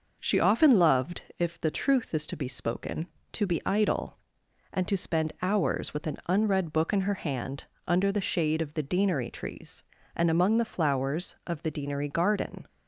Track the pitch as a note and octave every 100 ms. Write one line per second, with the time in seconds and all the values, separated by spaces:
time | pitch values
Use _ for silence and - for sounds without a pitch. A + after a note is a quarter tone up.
0 | _ _ - - F3+ A3+ D4+ A3 E3+ C3
1 | D3 - - - E3+ - D#3 - - C4+
2 | - D#3 - D#3 B2+ - - A#2+ - D3+
3 | F3 _ _ - F#3+ E3+ - G3+ G3+ -
4 | C2 - _ _ _ _ _ - F3+ F#3+
5 | - D#3+ D#3 - F#3 G#3 C#3 - - D3+
6 | D#3+ - - F#3+ G#3+ F#3+ E3+ D#3 D#3+ G3
7 | F#3 G3 - C3 G2 C#3 - _ - F3
8 | G3 G3 - - D#3 D#3+ D3+ - C#3 F3+
9 | G3+ D3+ A#2 - - - - - _ _
10 | _ - E3+ E3 F#3+ A3+ A#3 - D3+ C3+
11 | C3+ D3+ - - - D#3 D#3 D3 C#3 C#3+
12 | C#3+ D#3+ F#3 G3 - - - _